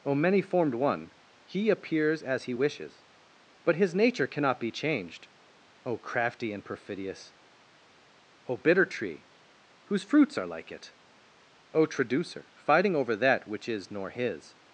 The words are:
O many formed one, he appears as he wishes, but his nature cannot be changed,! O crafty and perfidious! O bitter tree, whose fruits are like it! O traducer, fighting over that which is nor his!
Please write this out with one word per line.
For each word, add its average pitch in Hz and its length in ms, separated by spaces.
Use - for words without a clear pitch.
O 143 120
many 180 260
formed 165 340
one, 104 380
he 208 240
appears 156 540
as 127 200
he 127 100
wishes, 120 520
but 170 120
his 175 180
nature 208 340
cannot 139 300
be 113 140
changed,! 135 560
O 117 140
crafty 120 560
and 98 100
perfidious! 95 720
O 127 80
bitter 170 300
tree, 85 400
whose 202 180
fruits - 340
are 92 80
like 82 260
it! - 220
O 160 120
traducer, 135 680
fighting 175 420
over 120 180
that 113 320
which 104 220
is 104 220
nor 98 200
his! 104 440